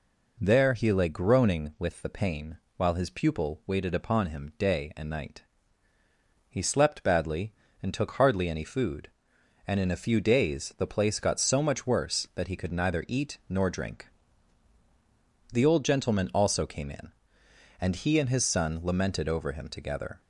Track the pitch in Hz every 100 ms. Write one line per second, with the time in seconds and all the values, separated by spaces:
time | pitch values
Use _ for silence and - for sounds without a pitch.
0 | _ _ _ - 95 123 135 123 113 95
1 | 87 73 90 131 113 82 76 - 85 -
2 | - - 98 76 78 78 _ - 90 85
3 | 87 - 156 147 76 78 - 98 92 85
4 | - 113 90 76 71 _ 98 82 73 -
5 | 76 78 - - _ _ _ _ _ _
6 | _ _ _ _ _ 98 90 135 147 -
7 | 101 85 80 78 107 _ _ _ 101 -
8 | 104 - 135 101 90 80 78 131 110 73
9 | - _ _ _ _ _ - 98 92 87
10 | - 113 101 131 92 69 - - 92 -
11 | 107 - 92 - - 131 151 131 - 110
12 | 71 - - - 87 92 85 87 92 85
13 | - 127 143 - _ 95 95 - 57 55
14 | - _ _ _ _ _ _ _ _ _
15 | _ _ _ _ - 120 139 165 135 135
16 | 127 104 92 95 101 - 78 - 71 -
17 | - _ _ _ _ - - - 92 90
18 | 151 156 131 131 - 92 80 80 87 90
19 | 95 87 78 80 76 71 73 - 73 71
20 | - -